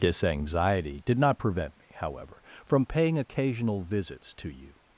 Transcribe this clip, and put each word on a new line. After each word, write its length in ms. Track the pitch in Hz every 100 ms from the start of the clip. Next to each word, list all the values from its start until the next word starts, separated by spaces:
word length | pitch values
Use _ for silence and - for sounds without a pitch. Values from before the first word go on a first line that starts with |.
"This 220 | 90 -
anxiety 800 | 92 73 76 85 92 98 76 69
did 140 | - 120
not 200 | 143 127
prevent 400 | 117 90 76 -
me, 100 | -
however, 460 | - 78 65 73 - - -
from 220 | - 139 127
paying 320 | 160 165 160
occasional 640 | 127 - 135 120 117 101
visits 500 | 87 104 90 65 -
to 140 | - 82
you. 300 | 65 69 - _